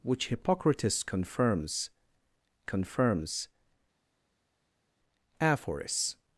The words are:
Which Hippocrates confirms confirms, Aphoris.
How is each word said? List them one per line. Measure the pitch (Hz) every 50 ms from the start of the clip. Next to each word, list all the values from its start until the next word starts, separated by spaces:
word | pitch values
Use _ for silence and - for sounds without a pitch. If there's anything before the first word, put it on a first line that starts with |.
| -
Which | 123 127 127 - -
Hippocrates | - - - - 185 180 - 156 135 - - 104 - - -
confirms | - - 95 90 - - - 127 120 104 85 76 78 - - - - _ _ _ _ _ _ _ _ _ _ _ _ _ _ _
confirms, | - - 98 92 - - - 127 120 104 85 80 82 - - - - _ _ _ _ _ _ _ _ _ _ _ _ _ _ _ _ _ _ _ _ _ _ _ _ _ _ _ _ _ _ _ _ _ _ _ _ _ _
Aphoris. | 160 156 147 - - - 78 71 - - - - - - - _ _ _ _